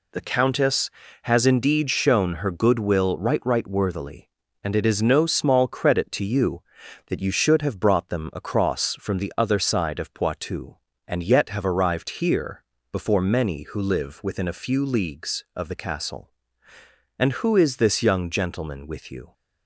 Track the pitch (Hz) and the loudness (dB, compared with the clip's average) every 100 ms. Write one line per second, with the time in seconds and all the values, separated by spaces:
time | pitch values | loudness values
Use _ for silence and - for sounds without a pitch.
0 | _ 92 - - 131 131 135 - - _ | _ -10 -4 0 0 2 0 0 -6 _
1 | - - - 120 123 127 131 151 143 - | -20 -14 2 4 6 4 2 0 0 0
2 | 143 117 90 82 98 85 113 120 104 98 | 2 4 2 -2 -4 2 4 4 2 2
3 | 95 87 104 147 127 117 - 98 95 80 | 2 0 -2 -2 0 -2 0 0 0 -2
4 | 71 73 _ _ _ _ 101 104 107 104 | -8 -12 _ _ _ _ -2 2 2 2
5 | 113 139 160 - 147 127 127 - 156 110 | 4 4 2 0 2 2 2 2 2 2
6 | - - 101 131 98 73 _ _ - - | -2 -6 -2 0 0 -2 _ _ -20 -20
7 | _ 92 98 - - 156 147 101 107 92 | _ -4 -2 0 2 2 0 0 2 2
8 | - 85 78 - - 113 87 65 - - | 0 -6 -6 -10 -4 0 0 0 -6 -6
9 | - 95 98 - 110 101 - 101 80 76 | -4 -4 -2 -2 0 0 2 0 -2 -4
10 | 78 - 85 76 - 82 64 - _ _ | -8 -2 -2 -2 -6 -8 -8 -18 _ _
11 | - 87 87 127 - 104 92 90 90 85 | -8 -6 2 2 2 -4 -2 0 0 -2
12 | - - 175 104 - - _ _ _ 98 | -8 -4 -2 -2 -4 -14 _ _ _ -8
13 | - 101 92 120 113 73 76 104 98 90 | 0 2 2 0 0 -4 -8 -4 -2 -2
14 | 71 - 98 - 90 - - 135 139 123 | -2 -6 -8 -4 -4 -6 -4 -4 0 -2
15 | 87 73 - - - - 82 90 101 73 | -2 -6 -10 -10 -10 -10 -8 -8 -6 -8
16 | - - - _ _ _ _ - - _ | -8 -12 -16 _ _ _ _ -20 -20 _
17 | _ - 135 131 226 214 156 - 110 - | _ -2 -2 0 2 4 4 4 2 4
18 | 113 92 87 104 90 85 78 69 73 76 | 2 2 -2 -2 -4 -4 -8 -8 -10 -10
19 | - 65 - _ _ _ | -10 -14 -16 _ _ _